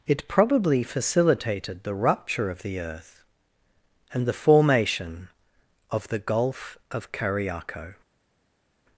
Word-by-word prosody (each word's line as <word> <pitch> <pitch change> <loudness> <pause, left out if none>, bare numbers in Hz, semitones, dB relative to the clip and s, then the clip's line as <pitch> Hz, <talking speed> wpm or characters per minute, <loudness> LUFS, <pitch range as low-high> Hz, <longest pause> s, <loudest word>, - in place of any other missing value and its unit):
It 145 0 0
probably 195 - +3
facilitated 120 - 0
the 105 - -5
rupture 100 0 0
of 90 0 -10
the 95 -3 -6
earth 80 -1 -11 0.9
and 125 -1 -2
the 120 - -3
formation 110 - +4 0.6
of 110 -2 -4
the 110 - -4
gulf 115 +5 -3
of - - -8
Cariaco. 95 -4 -5
110 Hz, 105 wpm, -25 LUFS, 95-140 Hz, 0.9 s, formation